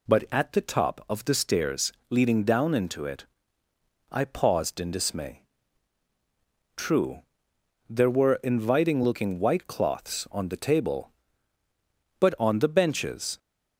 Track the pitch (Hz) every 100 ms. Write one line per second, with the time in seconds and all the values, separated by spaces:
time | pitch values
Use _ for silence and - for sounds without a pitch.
0 | - 110 - 131 - - - 139 73 -
1 | - 104 - 139 - 90 73 69 - _
2 | _ 123 123 113 104 117 156 143 90 -
3 | 71 67 - _ _ _ _ _ _ _
4 | _ - 135 - 117 87 73 - 87 92
5 | - 82 69 - _ _ _ _ _ _
6 | _ _ _ _ _ _ _ - - 151
7 | 67 67 _ _ _ _ _ _ _ 117
8 | 123 127 135 - 131 120 110 139 165 143
9 | 123 117 101 90 107 180 - - 85 67
10 | - - - 101 92 90 - 156 98 69
11 | - _ _ _ _ _ _ _ _ _
12 | _ _ 185 - 110 107 151 160 175 135
13 | 69 60 - - _ _ _